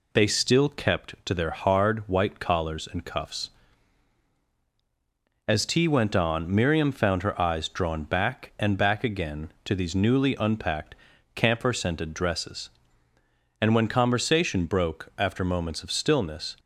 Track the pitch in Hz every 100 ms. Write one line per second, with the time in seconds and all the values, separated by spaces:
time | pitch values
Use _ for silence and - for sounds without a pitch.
0 | _ - 104 - - 127 147 - - 85
1 | - - - 90 80 - 98 95 104 110
2 | 101 92 101 - - 85 80 78 - 90
3 | - - 78 - - _ _ _ _ _
4 | _ _ _ _ _ _ _ _ _ _
5 | _ _ _ _ - 107 - 165 170 143
6 | 107 101 82 80 82 101 127 156 143 -
7 | 104 92 98 - 87 80 - - 87 80
8 | 76 90 107 131 - - 104 98 101 104
9 | 123 95 80 76 78 _ - 95 87 92
10 | 107 135 135 - 107 110 90 76 - -
11 | - _ _ - 117 117 127 117 90 80
12 | 80 78 87 82 - - - _ _ _
13 | _ _ _ _ _ _ 110 113 110 127
14 | 123 120 - 160 170 98 85 95 85 -
15 | - - 95 - 90 90 82 80 95 -
16 | - 147 85 76 - -